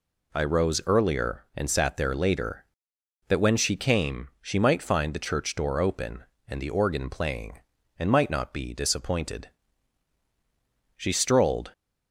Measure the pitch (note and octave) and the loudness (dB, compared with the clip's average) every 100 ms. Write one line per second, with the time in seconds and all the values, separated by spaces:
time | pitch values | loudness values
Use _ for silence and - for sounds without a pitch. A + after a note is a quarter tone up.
0 | _ _ _ D2+ D2+ E2 E2 D2+ - G#2+ | _ _ _ -4 2 2 2 0 2 4
1 | G2+ C2 A#1+ - _ - D2 - C#2+ - | 4 0 -2 -6 _ -8 -2 0 0 0
2 | C2+ C2+ F#2 E2+ A#1 - _ _ _ _ | -2 0 0 0 -4 -8 _ _ _ _
3 | _ _ _ F2+ G#2+ A2 - F#2+ - A2+ | _ _ _ 2 4 4 0 0 2 2
4 | D2 B1 C2 _ - G2 A#2 E3 - F2 | 2 -4 -12 _ -4 2 2 2 0 0
5 | D2+ D2+ - D#2 - - C#2+ C#2 F#2 - | 0 -4 -4 -4 -4 -2 -2 2 0 -2
6 | A#1 A1+ - _ - C2+ C#2 F#2 G#2 D2 | -8 -10 -16 _ -10 -6 -4 0 0 0
7 | C2 - D#2+ B1 G#1+ - _ _ _ _ | -6 -4 -4 -4 -10 -16 _ _ _ _
8 | F2 C3+ C#3+ D2 B1 - B1 A1+ C#2+ D2 | 2 2 2 -2 -4 -8 -8 -4 -2 -2
9 | - F2 D#2 - - _ _ _ _ _ | -2 -4 -4 -10 -14 _ _ _ _ _
10 | _ _ _ _ _ _ _ _ _ _ | _ _ _ _ _ _ _ _ _ _
11 | G2 - - B2+ D#2 A#1+ A1+ _ _ _ | -2 0 4 4 4 0 -6 _ _ _
12 | _ | _